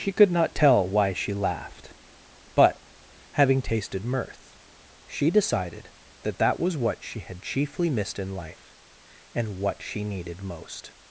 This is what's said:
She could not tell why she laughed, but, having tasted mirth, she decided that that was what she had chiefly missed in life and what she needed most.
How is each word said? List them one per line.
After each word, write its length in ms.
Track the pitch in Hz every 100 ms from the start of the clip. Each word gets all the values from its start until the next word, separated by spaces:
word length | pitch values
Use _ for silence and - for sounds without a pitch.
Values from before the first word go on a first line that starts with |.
She 100 | 202
could 200 | - 196
not 240 | 175 165
tell 320 | - 147 113 95
why 260 | 101 98
she 180 | 92 -
laughed, 600 | 101 95 78 - - - - - - - - -
but, 240 | - 117 - - - - - -
having 280 | - 135 135
tasted 420 | - 113 - 95
mirth, 540 | 113 127 - - - - - - - -
she 240 | - - 143
decided 600 | 196 - 104 87 87 - - - -
that 160 | 107 95
that 200 | 113 -
was 160 | 180
what 280 | 160 113 90
she 160 | - 110
had 240 | - 90
chiefly 440 | - 135 143 - 175
missed 300 | 123 101 -
in 160 | 95
life 420 | 95 80 - - - - - - - -
and 240 | - 110 92
what 240 | 98 -
she 200 | - 104
needed 380 | 104 98 87 87
most. 500 | 95 82 - - - - -